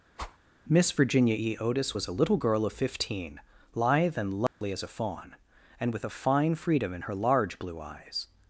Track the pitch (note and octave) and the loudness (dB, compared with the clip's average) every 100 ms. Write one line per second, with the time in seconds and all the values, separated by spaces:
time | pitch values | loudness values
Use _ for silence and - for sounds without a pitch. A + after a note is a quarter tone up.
0 | _ - - _ _ _ - D#3+ F3+ - | _ -12 -12 _ _ _ 4 4 4 2
1 | C3 C3 A#2+ A2 A2+ G#2+ A2+ C3 C3 G2+ | 4 6 4 2 -2 0 -2 0 -2 -4
2 | G2 F#2 D#3+ F#3+ A#2+ G#2+ G#2+ - C3 - | -4 0 2 2 2 2 0 -2 -4 -4
3 | - G2 E2 D2+ _ - _ A2+ A#2 C#3+ | -6 -6 -8 -14 _ -20 _ -2 2 4
4 | F3 C#3 G2 G2 A#2 _ G#2 F#2 F2+ - | 2 0 -4 0 -2 _ -6 -6 -8 -6
5 | A2 F2+ - - _ _ _ - A#2+ A2+ | -6 -6 -14 -20 _ _ _ -6 -4 -4
6 | A2 - C3 C#3 D#3 D#3+ - D#3 G2 F2+ | -6 -4 0 2 2 0 0 0 0 -6
7 | - G2 A2+ C3+ G2+ - F2+ E2 D2+ D2+ | -6 -2 2 4 2 -4 -8 -8 -10 -14
8 | - - - _ | -12 -12 -12 _